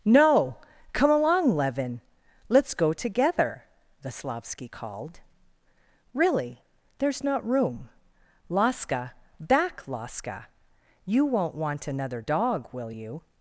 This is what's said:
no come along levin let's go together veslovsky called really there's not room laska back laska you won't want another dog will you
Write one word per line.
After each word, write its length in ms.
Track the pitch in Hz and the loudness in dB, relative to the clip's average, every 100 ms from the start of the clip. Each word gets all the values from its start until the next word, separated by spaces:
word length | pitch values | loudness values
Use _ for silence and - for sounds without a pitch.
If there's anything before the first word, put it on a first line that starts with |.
no 540 | 208 254 311 262 143 - - - - | 8 8 8 6 2 -6 -20 -20 -10
come 180 | - 285 | 2 4
along 440 | 302 302 359 311 | 4 4 4 4
levin 460 | 156 135 127 127 120 _ _ _ _ - | 2 0 -2 -6 -6 _ _ _ _ 2
let's 240 | 247 - | 2 2
go 200 | - 160 | 0 0
together 720 | 160 240 196 285 277 123 107 _ _ _ _ | 0 -4 0 0 2 -2 -4 _ _ _ _
veslovsky 680 | 135 - 139 117 - - 123 | -14 -10 -8 -8 -10 -14 -14
called 500 | - 113 101 143 - - _ _ _ _ _ _ _ _ | -12 -12 -10 -12 -16 -20 _ _ _ _ _ _ _ _
really 500 | 247 359 277 123 123 _ _ _ _ | 0 2 2 -4 -12 _ _ _ _
there's 240 | 285 262 | -2 -2
not 220 | 277 277 | -2 -2
room 440 | 214 269 202 120 - _ _ _ _ _ _ | 0 0 0 -4 -14 _ _ _ _ _ _
laska 640 | 180 233 254 - 131 127 - _ _ | 0 0 -2 -4 -4 -6 -14 _ _
back 480 | 160 269 349 - - | 2 2 2 -6 -10
laska 600 | 123 113 - 123 117 113 _ _ _ _ _ | -10 -10 -10 -10 -12 -16 _ _ _ _ _
you 200 | - 233 | -2 0
won't 300 | 294 233 165 | 2 0 -2
want 320 | - 156 147 - | -2 -4 -4 -6
another 340 | 135 135 120 | -6 -4 -6
dog 500 | 110 156 240 185 117 | -2 0 0 -2 -6
will 180 | 127 113 | -10 -10
you 340 | 113 110 147 _ _ | -10 -12 -12 _ _